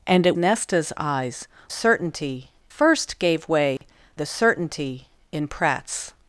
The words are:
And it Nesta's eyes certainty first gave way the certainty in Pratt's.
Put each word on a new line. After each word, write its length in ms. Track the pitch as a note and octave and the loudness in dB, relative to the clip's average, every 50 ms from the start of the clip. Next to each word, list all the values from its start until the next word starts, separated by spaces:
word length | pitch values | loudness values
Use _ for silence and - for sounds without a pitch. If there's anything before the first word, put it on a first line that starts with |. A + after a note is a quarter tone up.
| _ | _
And 180 | - F3+ F3+ F3 | 4 4 4 6
it 100 | F3+ - | 4 2
Nesta's 560 | E3+ E3+ F#3 A3 - - - G3 E3+ D3+ - - | 4 2 2 2 0 -2 0 0 0 0 -2 -6
eyes 500 | - D#3 D3 C#3+ C3+ C3 B2 A#2+ - - _ _ - - _ | -6 -4 -2 -2 -2 -4 -4 -8 -10 -16 _ _ -20 -16 _
certainty 800 | - - - A3+ A#3 - F3 E3 - - D#3 C#3 C3 B2+ C3 - _ _ _ | -10 0 2 2 2 2 0 -6 -4 -6 -6 -6 -6 -8 -12 -18 _ _ _
first 520 | _ - - D4 D#4+ D#4+ - - - - _ | _ 0 2 4 4 4 2 0 -8 -6 _
gave 300 | F#3 F3 E3 D#3+ - - | 2 2 2 0 0 0
way 360 | D#3+ D3+ D3 C#3 C3 - - _ _ _ _ _ _ | 2 2 2 2 -2 -4 -10 _ _ _ _ _ _
the 120 | - D3 | -8 -8
certainty 800 | - - - A#3 A3+ - D3+ F3 D3+ - - D3 C3+ B2+ B2+ - _ _ _ _ _ | -6 -2 2 2 2 4 2 -4 -6 -4 -6 -6 -6 -6 -10 -14 _ _ _ _ _
in 160 | - D3+ D3 D3 | -6 -6 -6 -6
Pratt's. 640 | - - F3 D3+ C3 - - - - - - - _ _ _ | -4 0 0 0 0 -2 -6 -10 -10 -10 -10 -14 _ _ _